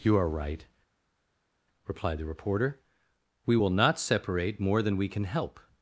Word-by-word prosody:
"You 110 -2 +6
are 90 -3 +3
right," 80 0 -5 1.2
replied 80 -2 -4
the 80 - -7
reporter, 100 - -2 0.7
"we 120 - +5
will 105 -4 +4
not 115 - +5
separate 95 - 0
more 100 +3 +2
than 105 -2 0
we 100 +1 0
can 105 +1 -4
help." 95 - -4
100 Hz, 155 wpm, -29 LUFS, 85-110 Hz, 1.2 s, You